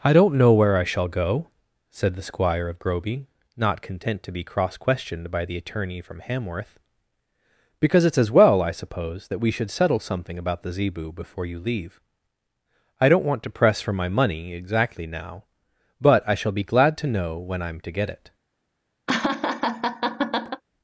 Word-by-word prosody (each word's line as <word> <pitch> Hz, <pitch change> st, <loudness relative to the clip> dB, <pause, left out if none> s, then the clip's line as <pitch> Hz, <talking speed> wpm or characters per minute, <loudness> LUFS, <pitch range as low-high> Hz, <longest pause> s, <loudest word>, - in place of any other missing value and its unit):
"I 145 Hz, -, +6 dB
don't 170 Hz, -3 st, +7 dB
know 125 Hz, -2 st, +8 dB
where 105 Hz, -3 st, +6 dB
I 90 Hz, -, +2 dB
shall 90 Hz, 0 st, -1 dB
go!" 90 Hz, -, -2 dB, 0.4 s
said 95 Hz, -3 st, -2 dB
the 95 Hz, -, -10 dB
squire 85 Hz, -2 st, -1 dB
of 85 Hz, +1 st, -9 dB
Groby, 105 Hz, +9 st, -4 dB, 0.3 s
not 110 Hz, -5 st, -1 dB
content 95 Hz, +2 st, -6 dB
to -, -, -11 dB
be 90 Hz, -1 st, -7 dB
cross 95 Hz, 0 st, -3 dB
questioned 85 Hz, -11 st, -3 dB
by 85 Hz, -1 st, -3 dB
the 85 Hz, 0 st, -7 dB
attorney 90 Hz, -1 st, -7 dB
from 90 Hz, -, -16 dB
Hamworth. 115 Hz, -9 st, -7 dB, 1.0 s
"Because 175 Hz, +3 st, +5 dB
it's 170 Hz, -4 st, +2 dB
as 115 Hz, -4 st, +3 dB
well, 95 Hz, -5 st, +8 dB
I 85 Hz, -, -2 dB
suppose, 85 Hz, +2 st, -9 dB
that -, -, -6 dB
we 115 Hz, -1 st, +1 dB
should 115 Hz, -3 st, -4 dB
settle 180 Hz, -, +2 dB
something 90 Hz, -4 st, -7 dB
about 90 Hz, 0 st, -5 dB
the 90 Hz, -, -6 dB
zebu 85 Hz, -4 st, -5 dB
before 85 Hz, +2 st, -9 dB
you 85 Hz, 0 st, -9 dB
leave. 100 Hz, -3 st, -5 dB, 1.0 s
I 130 Hz, -, +8 dB
don't 175 Hz, 0 st, +6 dB
want 140 Hz, -6 st, -1 dB
to -, -, -7 dB
press 110 Hz, -3 st, +3 dB
for -, -, -3 dB
my 90 Hz, -2 st, -2 dB
money 85 Hz, -2 st, 0 dB
exactly 90 Hz, 0 st, -2 dB
now, 80 Hz, -1 st, -11 dB, 0.6 s
but -, -, +6 dB
I -, -, +2 dB
shall 110 Hz, -2 st, -2 dB
be 100 Hz, -1 st, -2 dB
glad 130 Hz, +9 st, +5 dB
to 150 Hz, -, -3 dB
know 85 Hz, -9 st, -3 dB
when 90 Hz, 0 st, -6 dB
I'm 85 Hz, 0 st, -8 dB
to 85 Hz, -, -10 dB
get 100 Hz, +4 st, -2 dB
it." -, -, -13 dB
95 Hz, 180 wpm, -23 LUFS, 85-115 Hz, 1.0 s, know